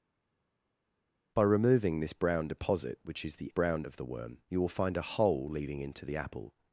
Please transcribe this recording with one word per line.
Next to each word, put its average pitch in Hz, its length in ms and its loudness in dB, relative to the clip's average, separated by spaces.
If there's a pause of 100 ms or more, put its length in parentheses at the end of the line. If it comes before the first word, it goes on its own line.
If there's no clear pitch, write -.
(1300)
By 110 100 6
removing 104 560 4
this 78 120 -2
brown 85 360 0
deposit 73 560 -2
which - 200 -8
is 78 120 -6
the - 160 -10
brown 85 380 0
of 67 100 -12
the 67 100 -8
worm, 60 340 -10 (100)
you 90 120 0
will 90 140 0
find 92 220 0
a 82 100 -4
hole 78 400 2
leading 71 360 -6
into 69 240 -8
the 71 100 -6
apple. 64 380 -8 (180)